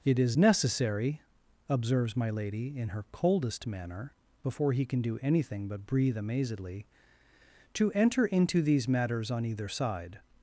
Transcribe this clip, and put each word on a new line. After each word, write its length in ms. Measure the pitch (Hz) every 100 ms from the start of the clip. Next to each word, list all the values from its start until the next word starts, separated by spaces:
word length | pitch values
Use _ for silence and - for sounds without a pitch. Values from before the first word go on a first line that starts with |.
"It 140 | 139 127
is 200 | 123 117
necessary," 840 | 214 202 123 - 117 104 123 151 _ _ _ _ -
observes 480 | 135 113 131 117
my 140 | 123 113
Lady 480 | 107 104 107 127 143
in 120 | 110
her 160 | 101 -
coldest 560 | - 175 190 120 - 117
manner 460 | 95 87 87 131 _ _ _
before 280 | 135 - 147
he 140 | 131
can 160 | 135 127
do 180 | 117 113
anything 460 | 135 165 139 101 101
but 180 | 101
breathe 320 | 101 135 131 110
amazedly, 680 | 104 123 127 104 92 98 - _ _ _ _ _ _ _ _
"to 180 | - 214
enter 340 | 202 233 262
into 360 | 233 185 180 175
these 260 | 151 147 117
matters 420 | 127 120 117 110
on 160 | 120
either 220 | 117 107 101
side. 520 | - 127 92 87 101 _ _